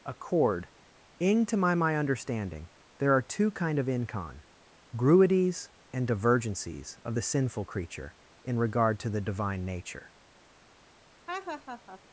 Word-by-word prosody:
Accord - - 0 0.5
ing 205 +6 +4
to 220 0 -1
my 180 -2 +4
my 160 -2 +2
understanding 115 - -3 0.3
there 140 0 +4
are 135 - +5
two 210 - 0
kind 165 -6 -2
of 140 - +1
incon 110 - -4 0.5
gruities 180 +7 +5 0.2
and 130 -1 -2
divergencies 105 - 0
of 115 0 -4
the 120 - -1
sinful 125 -7 -1
creature 90 -1 -9 0.3
in 125 -2 -2
regard 115 -2 +2
to 115 - -4
the 105 0 -2
divine 100 -2 -4
nature. 90 -1 -9
120 Hz, 125 wpm, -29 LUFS, 105-155 Hz, 0.5 s, are